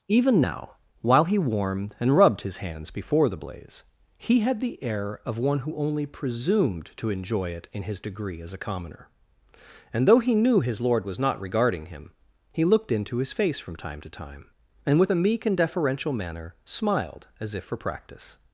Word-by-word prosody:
Even 230 - +5
now, 135 - -1 0.2
while 130 +7 +6
he 205 +4 +1
warmed 100 - -2
and 130 +3 +4
rubbed 190 - +7
his 95 -2 -6
hands 80 -4 -8
before - - +2
the - - -7
blaze, - - -13 0.4
he 240 +1 +3
had 245 0 0
the 250 -2 -4
air 105 -3 -4
of 115 -2 -5
one 140 +4 +1
who 155 +5 -6
only 150 0 -2
presumed 125 - -1
to 110 - -4
enjoy 95 -2 -3
it 85 0 -11
in 105 - -6
his 105 -2 -6
degree 100 -5 -8
as 85 +2 -11
a 95 - -10
commoner; 90 -8 -8 0.8
and 120 +3 +1
though 230 +3 +10
he 240 -1 +2
knew 225 0 +5
his 120 -3 -3
lord 120 -4 +1
was 95 +2 -7
not 135 -6 0
regarding 95 -4 0
him, 85 - -16 0.4
he 160 - +1
looked 220 +4 +3
into 110 +1 -2
his 130 +2 -1
face 185 -9 0
from 85 - -10
time 75 -2 -10
to 80 - -15
time, 70 -3 -15 0.3
and 145 +3 +4
with 190 +2 +5
a - - +3
meek 205 +7 +1
and 205 -4 +2
deferential 160 -4 0
manner, 85 -6 -7
smiled - - -2
as 110 -1 -7
if 95 - -5
for - - -6
practice. - - -10
120 Hz, 195 wpm, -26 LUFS, -, 0.8 s, though